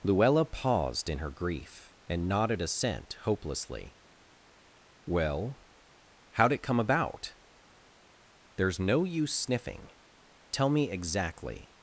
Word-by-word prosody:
Luella 110 - +6
paused 125 - 0
in - - -3
her 80 - -6
grief, 80 +1 -7
and 85 0 -2
nodded 110 +4 +1
assent 85 -2 -1
hopelessly. - - -4 1.1
"Well, 85 - -2 0.7
how'd - - +6
it - - 0
come 125 -2 +2
about? 115 - 0 1.2
There's 95 -1 0
no 100 - +3
use 160 -5 -1
sniffing. 125 -2 -2 0.6
Tell 135 0 +3
me 145 -2 +3
exactly." 90 -1 -4
100 Hz, 105 wpm, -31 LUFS, 85-130 Hz, 1.2 s, Luella